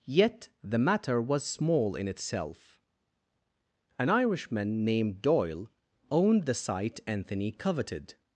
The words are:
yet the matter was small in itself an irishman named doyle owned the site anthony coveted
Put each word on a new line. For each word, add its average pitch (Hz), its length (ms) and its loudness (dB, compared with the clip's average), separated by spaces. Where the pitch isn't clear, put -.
yet 202 440 2
the 113 160 0
matter 135 420 2
was 135 220 -2
small 143 520 0
in 98 120 -2
itself - 720 -8
an 127 100 0
irishman 123 760 0
named 110 380 0
doyle 101 480 0
owned 190 360 4
the 123 100 0
site 101 500 -4
anthony 101 460 -2
coveted 123 640 -4